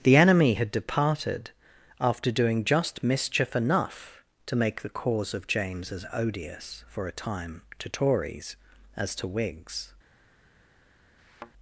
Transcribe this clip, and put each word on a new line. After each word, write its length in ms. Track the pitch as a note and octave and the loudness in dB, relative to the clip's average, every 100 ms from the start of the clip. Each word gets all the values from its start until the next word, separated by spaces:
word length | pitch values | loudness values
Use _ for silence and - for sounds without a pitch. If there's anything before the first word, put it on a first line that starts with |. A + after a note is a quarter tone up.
The 140 | C3 C#3 | 8 8
enemy 380 | F3+ F3+ C#3+ | 10 8 6
had 180 | G#2 A2+ | 4 0
departed, 800 | A2 - - D3 D3 - F#2 A#2 _ _ - _ - | -2 -2 2 2 0 -4 -6 -8 _ _ -20 _ 0
after 320 | B2+ - B2+ | 0 2 -2
doing 320 | A2+ A#2 A2+ | 2 2 2
just 400 | G#2 D3+ E3+ - | 2 2 0 -4
mischief 500 | B2 C3+ - - B2+ | -2 -2 -2 -2 0
enough 720 | B2 A#2 F3 G#2+ - - - _ _ | 0 2 0 0 -8 -18 -20 _ _
to 100 | - | -4
make 260 | B2 A2 - | 0 0 -2
the 140 | - | -10
cause 380 | - B2+ A2 G2+ | -4 -2 0 -2
of 140 | G2+ - | -6 -2
James 440 | A2+ F#2+ F2+ F2 | -2 -2 -6 -8
as 140 | F#2 G2+ | -10 -6
odious 720 | - A#2 G2 D#2 - - - - | -2 -2 -4 -10 -12 -14 -16 -12
for 200 | - F#2 | -8 -8
a 60 | |
time 500 | - - F#2+ E2+ D#2+ - - | -6 -6 -6 -6 -12 -16 -16
to 100 | - | -12
Tories 640 | - C#3 A#2 D2 D2 - - - - - | -2 0 2 -2 -8 -14 -16 -20 -20 -18
as 180 | - G2+ | -8 -6
to 120 | - F#2+ | -6 -6
Whigs. 680 | G2+ G#2+ D#2 E2+ - - - _ _ _ _ _ _ _ _ _ _ _ _ _ _ - - | -4 -4 -8 -12 -12 -12 -20 _ _ _ _ _ _ _ _ _ _ _ _ _ _ -20 -18